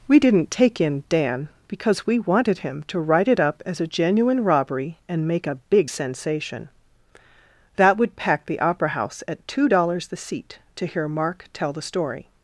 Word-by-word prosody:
We 290 Hz, +2 st, +9 dB
didn't 215 Hz, -, +4 dB
take 250 Hz, -6 st, +3 dB
in 145 Hz, -4 st, 0 dB
Dan 145 Hz, -3 st, 0 dB, 0.2 s
because 205 Hz, -1 st, -1 dB
we 230 Hz, +3 st, +2 dB
wanted 200 Hz, 0 st, +2 dB
him 150 Hz, -3 st, -8 dB
to 180 Hz, -, -4 dB
write 160 Hz, +4 st, +3 dB
it 250 Hz, -2 st, +4 dB
up 150 Hz, 0 st, +1 dB
as 185 Hz, -3 st, -6 dB
a 170 Hz, -, -1 dB
genuine 220 Hz, +10 st, +2 dB
robbery 140 Hz, -2 st, 0 dB
and 160 Hz, -3 st, -3 dB
make 170 Hz, +1 st, -2 dB
a 145 Hz, -3 st, -5 dB
big 205 Hz, -1 st, +4 dB
sensation. 150 Hz, +2 st, -5 dB, 1.1 s
That 195 Hz, +1 st, +6 dB
would 235 Hz, 0 st, 0 dB
pack 150 Hz, -5 st, 0 dB
the -, -, -5 dB
opera 165 Hz, -2 st, +1 dB
house 165 Hz, -, -5 dB
at -, -, -9 dB
two 285 Hz, +1 st, +2 dB
dollars 175 Hz, -, +2 dB
the -, -, -9 dB
seat -, -, -10 dB, 0.2 s
to 180 Hz, -, -4 dB
hear 155 Hz, -2 st, -4 dB
Mark 160 Hz, +3 st, -4 dB
tell 155 Hz, -4 st, -4 dB
the 155 Hz, -, -10 dB
story. 160 Hz, -9 st, -5 dB
170 Hz, 190 wpm, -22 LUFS, 155-195 Hz, 1.1 s, We